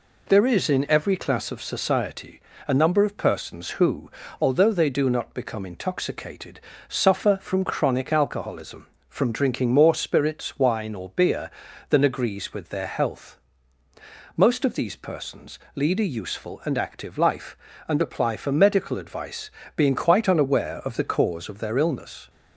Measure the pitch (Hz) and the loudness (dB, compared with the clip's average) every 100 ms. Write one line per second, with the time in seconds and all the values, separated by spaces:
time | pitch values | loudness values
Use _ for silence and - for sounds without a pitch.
0 | _ _ - 202 247 220 - 135 143 156 | _ _ 4 4 6 2 4 2 4 2
1 | 202 185 - 120 - 117 - 123 - 131 | 2 -2 0 -2 -2 -10 -8 -8 0 0
2 | 98 - - - _ - - 135 160 180 | 0 -8 -18 -20 _ -12 0 2 4 2
3 | 202 - 139 98 - 87 90 - 175 78 | 0 0 0 0 -6 -10 -10 0 2 2
4 | 82 - - - 135 131 214 180 156 131 | -10 -18 -18 -2 0 4 2 4 0 2
5 | 135 123 - - - 110 95 87 - - | 2 0 -2 -10 -8 -8 -8 -6 -6 -4
6 | - - 92 76 90 - - - - - | -8 -8 -12 -12 -16 -18 -20 -20 -10 2
7 | 196 190 214 190 - 190 185 - 139 123 | 2 4 2 0 0 -2 -2 0 2 0
8 | 131 156 143 117 107 87 80 - - _ | 0 0 0 -2 -8 -10 -12 -16 -20 _
9 | _ - 131 113 139 120 123 131 160 156 | _ -2 -2 0 -2 0 2 6 6 4
10 | - 160 151 151 - - 131 113 110 101 | 0 0 0 -4 -12 0 2 2 -4 -6
11 | 92 - 180 82 80 - - - - 139 | -6 0 0 0 -6 -14 -20 -20 0 4
12 | 139 127 120 101 - 104 90 98 95 - | 4 2 -4 -4 -8 -10 -8 -6 -6 -2
13 | 127 - - - _ _ _ _ _ - | -2 -4 -18 -20 _ _ _ _ _ -20
14 | - - - - 208 240 254 - 110 - | -20 -20 -10 4 4 4 -2 -2 -6 -8
15 | - 80 - - - - - - 147 185 | -10 -10 -12 -16 -18 -20 -14 -2 0 0
16 | 202 120 90 - 87 92 - 131 95 - | -2 -4 -6 -10 -10 -8 -4 -2 -4 -8
17 | 95 107 160 - - - - - - 151 | -10 0 0 0 -14 -20 -20 -18 -4 -2
18 | - - 120 110 - 143 202 190 - 107 | -2 0 -2 0 -2 4 4 4 -2 -8
19 | 82 82 73 - - - - - 143 131 | -6 -10 -8 -12 -14 -18 -12 0 2 4
20 | - 196 214 170 135 135 80 82 135 - | 4 4 4 2 4 2 0 -6 -6 -4
21 | 165 - 110 85 87 101 107 120 165 143 | -2 0 0 0 -10 -8 -4 0 0 -2
22 | - - - _ _ | -8 -18 -20 _ _